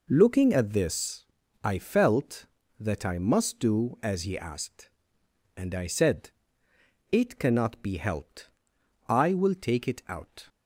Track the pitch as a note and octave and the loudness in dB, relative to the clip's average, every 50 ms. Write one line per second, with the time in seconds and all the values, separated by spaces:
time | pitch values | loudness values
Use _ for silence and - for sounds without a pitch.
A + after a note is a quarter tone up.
0 | _ - B2+ D3+ G#3 A#3+ - C#4 C#4 B3+ F#3+ C3+ A2+ G2+ G#2+ G#2 F2+ D#2+ - - | _ 2 6 6 6 6 6 4 4 4 4 2 0 2 0 -2 0 0 -4 -6
1 | - - - - _ _ _ _ _ _ _ _ - A2 G2 F2+ - - - G3+ | -8 -8 -10 -14 _ _ _ _ _ _ _ _ -4 -4 -4 -4 -6 0 2 4
2 | G3+ C3 G#2+ C3+ - _ - - - _ _ _ _ _ _ _ G#2+ G#2+ G#2 - | 4 6 4 2 0 _ -18 -20 -20 _ _ _ _ _ _ _ -4 -4 -4 -2
3 | - G2 F2+ F2 F2+ G#2 D#3 A3+ A3+ - - _ - A2+ G#2+ G#2+ A#2 B2 - _ | -2 -4 -2 0 0 2 2 2 0 -2 -6 _ 0 0 2 0 -2 -4 -6 _
4 | - A2 G2 F2+ E2 G2 F#2 - - E2 D2+ D2 - - _ - - _ _ _ | -6 -4 -4 -4 -6 -6 -8 -8 -8 -12 -12 -12 -14 -14 _ -20 -20 _ _ _
5 | _ _ _ _ _ _ _ _ _ _ _ - F#2 F2+ F#2 F2+ F2+ F2+ - - | _ _ _ _ _ _ _ _ _ _ _ -10 -8 -6 -6 -6 -6 -6 0 2
6 | D#3+ D3+ A#2 - - - _ _ _ _ _ _ _ _ _ _ _ _ _ _ | 2 2 2 0 -8 -20 _ _ _ _ _ _ _ _ _ _ _ _ _ _
7 | _ _ - A3+ B3 B3 - _ - C3 A#2 A#2+ A#2 A2 - _ - G2+ F#2+ E2 | _ _ 0 0 0 0 -4 _ 0 2 2 2 2 0 -4 _ -6 -6 -6 -4
8 | - G#2+ E2+ D2 - _ _ - - _ _ _ _ _ _ _ _ _ _ _ | -4 -4 -4 -4 -8 _ _ -20 -20 _ _ _ _ _ _ _ _ _ _ _
9 | _ - A#2 B2 D3 E3+ F#3+ F3+ F#3+ G3 F#3 F3+ - A#2 A#2+ B2 - C3 A#2+ - | _ 0 2 2 2 2 2 2 0 0 -2 -2 -2 -2 -2 0 -2 -4 -6 -6
10 | _ - F#2 E2 - _ _ - - - _ _ _ | _ -10 -10 -10 -12 _ _ -20 -20 -20 _ _ _